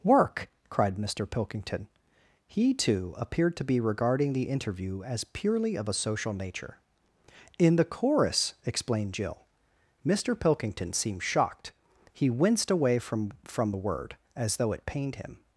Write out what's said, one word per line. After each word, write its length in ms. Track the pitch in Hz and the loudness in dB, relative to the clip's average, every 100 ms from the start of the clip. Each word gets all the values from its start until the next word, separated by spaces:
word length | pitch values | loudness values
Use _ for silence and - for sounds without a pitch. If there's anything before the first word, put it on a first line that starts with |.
"Work!" 460 | 185 262 147 - - _ _ | 6 6 4 -2 -12 _ _
cried 280 | - 104 95 | 2 2 0
Mister 300 | 104 - 101 | -4 -4 -4
Pilkington. 600 | 123 104 107 - 90 98 _ _ _ _ _ _ | -2 -4 -6 -6 -8 -8 _ _ _ _ _ _
He, 260 | - 254 | 0 2
too, 400 | 262 - 98 90 - | 2 0 0 -2 -8
appeared 380 | - - 170 165 | -4 0 0 0
to 60 | |
be 160 | 135 123 | 0 2
regarding 540 | 113 107 117 131 143 | 2 0 0 2 0
the 160 | 131 127 | 0 -2
interview 540 | 135 113 92 95 95 | -2 -4 -4 -6 -6
as 200 | 117 117 | -6 -6
purely 520 | - - 202 226 226 | -6 -4 -2 0 -2
of 120 | 202 208 | -4 -4
a 60 | |
social 400 | 196 110 107 113 | -2 -2 -2 -4
nature. 460 | 98 95 - - - _ _ _ _ - - - - | -4 -6 -8 -12 -16 _ _ _ _ -20 -20 -20 4
"In 160 | 170 | 6
the 100 | 170 | 6
chorus," 720 | 160 - 254 294 104 - - - | 2 2 2 4 2 2 -2 -4
explained 480 | - - - 113 101 | -4 -4 -2 -2 -2
Jill. 320 | 95 92 - _ _ _ _ _ _ | -4 -6 -6 _ _ _ _ _ _
Mister 300 | 135 202 - | 0 0 0
Pilkington 600 | 240 165 147 110 - 87 | 0 2 2 -2 -4 -4
seemed 280 | - 113 92 | -2 -4 -4
shocked. 500 | - 160 117 - - _ _ _ - | -2 0 0 -2 -18 _ _ _ -20
He 180 | - 139 | 0 0
winced 400 | 117 190 226 - | 4 4 4 2
away 260 | 185 131 123 | 2 4 2
from 340 | - 113 104 - | 0 -2 -2 -6
from 300 | - - 110 | -8 -2 0
the 60 | 98 | 0
word 400 | 98 69 - - _ - | -2 -4 -6 -14 _ -6
as 200 | 113 - | -4 0
though 160 | 117 | -2
it 140 | 95 - | -2 -6
pained 300 | 147 139 - | -4 -6 -6
him. 240 | - 87 _ | -14 -16 _